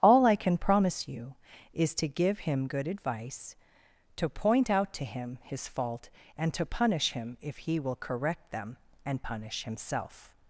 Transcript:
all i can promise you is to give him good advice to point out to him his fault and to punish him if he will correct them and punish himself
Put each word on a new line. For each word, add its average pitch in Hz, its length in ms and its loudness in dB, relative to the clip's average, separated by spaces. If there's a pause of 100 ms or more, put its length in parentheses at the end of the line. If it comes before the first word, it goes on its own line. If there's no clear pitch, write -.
all 247 220 10
i 220 100 6
can 180 220 2
promise 196 500 2
you 135 280 -10 (380)
is 160 220 0
to 160 120 0
give 180 320 0
him 135 280 0
good 139 220 -4
advice 127 680 -6 (600)
to 160 140 -2
point 240 400 2
out 196 240 2
to - 100 -6
him 123 400 -6
his - 240 -8
fault 120 420 -6 (280)
and 160 160 0
to 165 120 -2
punish 214 460 0
him 120 300 -6
if 147 160 -8
he 165 220 -2
will 131 160 -2
correct 135 560 -4
them 110 260 -8 (280)
and 139 180 -2
punish 110 440 -8
himself - 680 -8 (180)